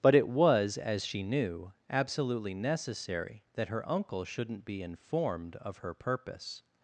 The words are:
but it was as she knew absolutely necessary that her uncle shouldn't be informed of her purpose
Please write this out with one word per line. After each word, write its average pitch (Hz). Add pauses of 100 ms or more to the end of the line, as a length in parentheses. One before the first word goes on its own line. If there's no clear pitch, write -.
but 135
it 131
was 120
as 107
she -
knew 95 (160)
absolutely 123
necessary 110 (100)
that 107
her 110
uncle 165
shouldn't 113
be 98
informed 87
of 101
her 87
purpose - (200)